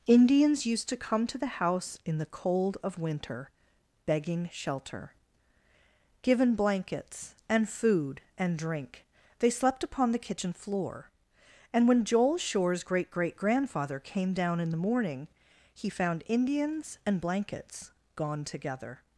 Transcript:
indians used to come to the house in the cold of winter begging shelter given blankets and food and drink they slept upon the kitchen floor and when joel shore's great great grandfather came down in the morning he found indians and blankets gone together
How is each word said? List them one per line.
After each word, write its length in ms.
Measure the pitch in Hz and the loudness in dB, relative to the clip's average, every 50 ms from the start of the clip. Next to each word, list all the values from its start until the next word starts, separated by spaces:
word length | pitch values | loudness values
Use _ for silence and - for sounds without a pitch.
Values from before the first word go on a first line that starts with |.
| _ | _
indians 580 | - 240 240 247 247 277 277 294 302 302 285 - | 8 10 10 10 10 8 6 6 6 4 2 0
used 240 | 226 233 220 - - | -2 -2 -2 -2 -6
to 80 | 262 | -6
come 300 | 240 - - 220 220 233 | -8 -4 -2 -2 0 0
to 100 | 226 - | -2 -2
the 220 | 247 294 262 - - | -4 -4 -4 -4 -2
house 400 | 180 170 180 185 - - - - _ | 0 0 0 0 -4 -8 -14 -10 _
in 120 | - 160 | -6 -4
the 80 | 156 156 | -4 -6
cold 520 | - - - - 185 180 185 185 196 190 - - | -8 -10 -4 -2 0 2 2 0 0 -2 -4 -8
of 140 | 196 185 | -8 -6
winter 540 | 170 165 160 151 147 - - 113 120 135 - _ _ _ _ _ _ _ _ _ _ _ | -4 -4 -4 -4 -6 -8 -10 -12 -12 -12 -16 _ _ _ _ _ _ _ _ _ _ _
begging 420 | - 156 156 147 170 170 170 175 170 | 0 0 0 0 -4 -4 -4 -6 -8
shelter 640 | - - - 165 139 135 _ - - 92 - - _ _ _ _ _ _ _ _ _ _ _ _ _ _ _ _ _ _ _ _ _ _ - | -10 -8 -6 -6 -6 -6 _ -10 -12 -12 -12 -14 _ _ _ _ _ _ _ _ _ _ _ _ _ _ _ _ _ _ _ _ _ _ 2
given 320 | 247 254 233 262 240 233 | 2 4 4 4 2 2
blankets 800 | 208 202 208 202 190 185 - - 139 - _ - - - - - _ _ | 2 2 0 0 -2 -4 -6 -8 -8 -8 _ -16 -16 -16 -16 -18 _ _
and 220 | - 220 226 220 208 | -2 0 0 0 -2
food 520 | - - - 226 208 170 147 135 135 - _ _ _ | -4 0 2 4 4 4 0 -2 -8 -12 _ _ _
and 220 | - 185 180 170 | -4 -2 -2 -2
drink 480 | 151 160 160 165 151 131 - - - _ _ _ _ _ _ _ _ | -2 -4 -4 -4 -6 -8 -12 -16 -20 _ _ _ _ _ _ _ _
they 120 | - 240 | 2 2
slept 320 | 233 - - 254 262 - - | 2 4 0 0 2 0 -8
upon 280 | - - 269 254 240 | -8 -2 -2 0 0
the 80 | 233 240 | 0 -2
kitchen 340 | - - 190 - - 180 175 | -4 -6 -8 -6 -6 -8 -8
floor 580 | - - 208 196 196 175 120 - 117 - - _ _ _ _ _ _ _ - - - - _ | -8 -8 -6 -4 -4 -4 -6 -8 -12 -18 -20 _ _ _ _ _ _ _ -20 -20 -20 -16 _
and 160 | - 233 240 | 2 4 6
when 160 | 240 254 247 214 | 6 6 4 4
joel 360 | - 233 226 240 277 320 349 | 2 4 4 4 4 2 0
shore's 440 | - - - 208 180 175 180 175 | -4 -2 0 0 2 2 0 -2
great 300 | - - 185 180 175 _ | -2 -2 -2 -2 -2 _
great 240 | - 175 175 160 - | -2 -2 -2 -2 -2
grandfather 640 | - 190 208 233 269 277 247 - 156 143 139 139 139 | -2 0 0 2 2 0 -2 -2 -4 -4 -4 -6 -8
came 340 | _ - - 196 185 185 185 | _ -6 -4 -2 -2 0 0
down 280 | 185 180 175 170 170 | 0 0 0 0 0
in 80 | 170 165 | -2 -2
the 80 | 165 | -2
morning 500 | 160 175 202 240 247 226 165 139 127 151 - _ _ _ _ _ _ _ _ _ | -2 0 0 0 0 -2 -2 -6 -8 -12 -14 _ _ _ _ _ _ _ _ _
he 140 | - - 202 | -8 -8 -6
found 340 | - - 185 175 170 160 - | -2 -2 -2 -2 -2 -4 -2
indians 720 | - 226 240 254 254 285 294 294 302 311 311 302 - - _ _ | -2 0 2 2 2 2 0 0 -2 -4 -6 -8 -10 -18 _ _
and 140 | 208 202 175 | 0 0 0
blankets 720 | 165 170 180 202 202 - - - - - - - - - _ _ _ _ _ | 0 -2 -2 -2 -4 -4 -8 -10 -10 -14 -16 -18 -18 -18 _ _ _ _ _
gone 300 | - 156 151 151 151 147 | -4 -4 -4 -4 -6 -6
together 560 | - - 139 - 147 131 127 117 113 123 - _ _ _ | -8 -10 -8 -6 -6 -8 -6 -10 -14 -16 -18 _ _ _